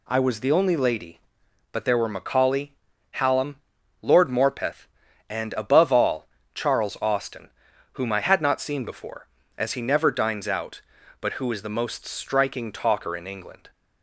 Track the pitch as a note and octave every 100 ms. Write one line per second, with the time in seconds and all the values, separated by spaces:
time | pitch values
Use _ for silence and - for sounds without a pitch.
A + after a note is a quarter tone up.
0 | - C3 C3 A2 C3 D#3+ G3 E3 B2+ A2+
1 | E2+ - _ _ _ _ _ A2+ B2 A#2+
2 | A2+ G2+ - C3 C3 C3+ C#3+ _ _ _
3 | _ - C3 C3 C#3 C#3 _ _ _ _
4 | A2+ E3 D#3 B2 C#3 - F2 - - _
5 | _ _ _ A2 A2 G#2+ G#2 D3 E3 B2
6 | G#2 D#2 _ _ _ - D3+ C3 G#2 -
7 | G#2+ G2+ - - E2 _ _ _ _ -
8 | B2 G#2+ C3+ F#3 D3+ - - D3 G2+ -
9 | - - - _ _ - A2+ B2+ A#2+ D3
10 | D3+ B2 A2 G#2+ G2 F#2 E2 - _ _
11 | - - - - B2+ G#2+ G#2 G#2+ A#2+ -
12 | - - - C3+ C3+ C3 A#2 - A#2 G#2
13 | - E2+ F2+ G2 F2 - - _ _ _